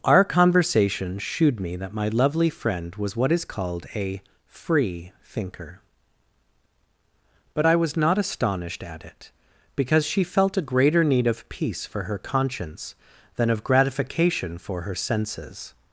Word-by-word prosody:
Our 195 - +8
conversation 160 - +3
shewed 140 +3 +1
me 90 -2 -5
that 95 +2 -8
my 105 -1 -2
lovely 140 +9 +2
friend 90 - -4
was 105 0 -4
what 130 +5 +1
is 170 0 +2
called 90 -3 -6
a 95 -2 -4 0.3
Free 95 - -2
thinker; 95 -4 -9 1.7
but 150 +2 +2
I 165 0 +6
was 165 -2 +1
not 160 +4 +3
astonished 95 - -2
at 80 -2 -11
it, - - -18 0.5
because 150 +3 +3
she 190 +5 +1
felt 195 +2 +1
a 190 - +2
greater 140 +5 +4
need 125 -5 +3
of 115 -1 -1
peace - - -4
for - - -6
her 105 - -4
conscience 130 - -4 0.4
than 115 -1 +2
of 110 -2 -1
gratification 135 - +1
for 90 -1 -7
her 95 -1 -6
senses. 110 - -4
120 Hz, 145 wpm, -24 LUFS, 95-155 Hz, 1.7 s, Our